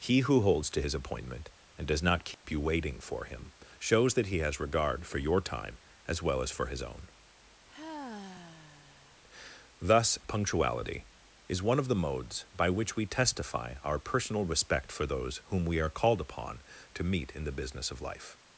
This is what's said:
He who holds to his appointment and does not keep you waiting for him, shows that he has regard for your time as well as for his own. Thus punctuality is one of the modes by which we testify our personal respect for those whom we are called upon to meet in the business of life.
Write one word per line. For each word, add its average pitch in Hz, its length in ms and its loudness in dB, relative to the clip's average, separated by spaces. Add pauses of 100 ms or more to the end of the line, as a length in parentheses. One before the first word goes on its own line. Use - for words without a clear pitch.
He 131 200 4
who 131 200 6
holds 80 300 4
to 73 100 0
his 73 160 0
appointment 62 560 -6 (260)
and 73 80 -6
does 76 160 2
not 87 220 4
keep - 300 -10
you 76 80 0
waiting 78 400 -2
for - 240 -6
him, - 260 -12 (300)
shows 120 340 6
that 113 120 2
he 95 120 0
has 76 220 0
regard 71 440 0
for - 140 -6
your 80 220 2
time - 360 -8 (300)
as - 160 -4
well 69 180 2
as 60 120 -4
for 62 140 -4
his 65 140 -6
own. - 280 -10 (2750)
Thus 113 360 6
punctuality 78 920 0 (420)
is 90 120 -2
one 120 180 4
of 131 100 -2
the 110 100 4
modes 67 460 -4 (100)
by 87 140 2
which 101 260 0
we 110 120 0
testify 60 680 -2 (100)
our 76 160 0
personal - 460 0
respect 80 480 0
for - 120 -2
those 65 420 -4
whom 90 180 2
we 82 160 2
are 78 80 2
called 113 320 4
upon 58 400 -8 (320)
to - 100 -4
meet 87 320 0
in 76 80 -6
the 69 160 -4
business 64 320 -6
of 67 100 -10
life. - 380 -10 (180)